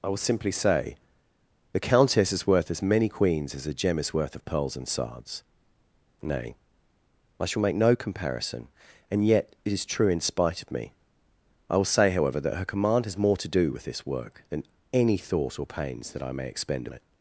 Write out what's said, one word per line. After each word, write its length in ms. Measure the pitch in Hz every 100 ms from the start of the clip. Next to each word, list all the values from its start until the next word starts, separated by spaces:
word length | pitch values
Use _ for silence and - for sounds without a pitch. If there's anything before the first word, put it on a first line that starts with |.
I 60 | 95
will 80 | 101
simply 340 | - 113 101
say: 440 | - 104 80 64 - _ _ _ _ _ _ _
"The 60 | -
Countess 520 | - 123 135 - 95
is 160 | 95 -
worth 240 | 92 82
as 100 | 85
many 260 | 95 110 110
queens 460 | - 95 80 69
as 140 | 69 73
a 60 |
gem 260 | 71 92 80
is 160 | 71
worth 180 | 80 71
of 120 | -
pearls 300 | - 78 69
and 120 | 65 62
sards." 560 | - 60 58 60 - _ _ _ _ _ _ _ _
Nay 320 | 78 67 60 - _ _ _ _ _ _ _ _
I 60 |
shall 160 | 90 110
make 140 | 101
no 200 | 85 113
comparison, 720 | 120 107 - 80 60 - 60 58 _ - - _
and 120 | 104
yet 320 | 107 107 - _
it 80 | 104
is 140 | 98
true 240 | - - 104
in 120 | 85
spite 420 | - - 85 82
of 80 | -
me; 220 | 64 55 _ _ _ _ _ _ _ _
I 80 | 95
will 80 |
say, 240 | 95 - 101
however, 300 | 92 69 69
that 180 | 71 78
her 80 |
command 400 | 92 98 104 120
has 120 | 110 90
more 200 | 101 98
to 100 | 87
do 240 | 95 82
with 140 | 60
this 180 | - -
work 400 | - 65 57 - _
than 140 | 76 - _ _
any 260 | 127 117 98
thought 420 | - 87 65 -
or 80 | 71
pains 460 | - 71 60 -
that 100 | -
I 80 | 65
may 160 | 65 65
expend 400 | - - 67 60
it. 100 | 64 _ _